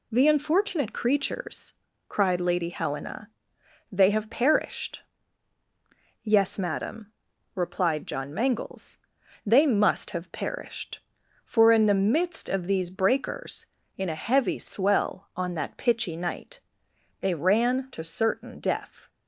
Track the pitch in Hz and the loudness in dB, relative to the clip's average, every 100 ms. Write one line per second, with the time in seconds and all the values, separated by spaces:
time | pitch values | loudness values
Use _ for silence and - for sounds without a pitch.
0 | _ 226 294 302 - 339 403 339 220 - | _ 2 4 4 2 2 2 -4 -4 -2
1 | 240 285 - - - - - _ _ _ | 0 0 -2 -6 -6 -8 -10 _ _ _
2 | _ - 190 180 180 175 170 - 160 147 | _ 0 2 2 0 0 -4 -4 -4 -2
3 | 156 50 - _ _ _ _ _ _ 185 | -6 -10 -14 _ _ _ _ _ _ 4
4 | 196 214 214 - 254 311 - - - - | 4 4 -2 0 2 2 0 -8 -8 -10
5 | _ _ _ _ _ _ _ _ _ _ | _ _ _ _ _ _ _ _ _ _
6 | _ _ - 208 190 - 180 143 87 - | _ _ 2 4 4 -2 -4 -4 -6 -10
7 | 208 _ _ _ _ - 175 - 175 156 | -16 _ _ _ _ -6 -6 0 0 0
8 | - 135 135 147 269 233 - - - - | -4 -6 -6 -2 0 0 -4 -6 -8 -8
9 | _ _ _ - 208 240 311 208 196 - | _ _ _ -10 4 4 6 4 2 0
10 | - 170 170 - 185 - - - - - | -4 -6 -8 -6 -6 -6 -8 -10 -10 -12
11 | _ _ _ _ _ - 226 226 214 196 | _ _ _ _ _ 4 6 6 4 4
12 | 196 294 349 - - 190 175 190 175 185 | 4 2 0 -4 -4 -4 0 -2 -2 0
13 | 190 269 - - - - - _ _ - | 2 2 -2 -8 -4 -6 -6 _ _ -6
14 | 185 160 - 269 233 135 - - 196 185 | -4 -4 2 2 2 -4 -6 -2 2 2
15 | 95 - _ - 180 170 139 - - 233 | 0 -8 _ -6 -4 -4 -6 0 0 2
16 | - 160 175 85 - - _ _ _ _ | -2 -2 -6 -6 -12 -18 _ _ _ _
17 | _ _ 190 165 170 220 240 254 262 - | _ _ -2 0 2 4 2 0 -4 -8
18 | - - 226 - 113 95 - 147 - - | -6 0 0 0 -10 -4 -2 -2 -6 -20
19 | - _ | -20 _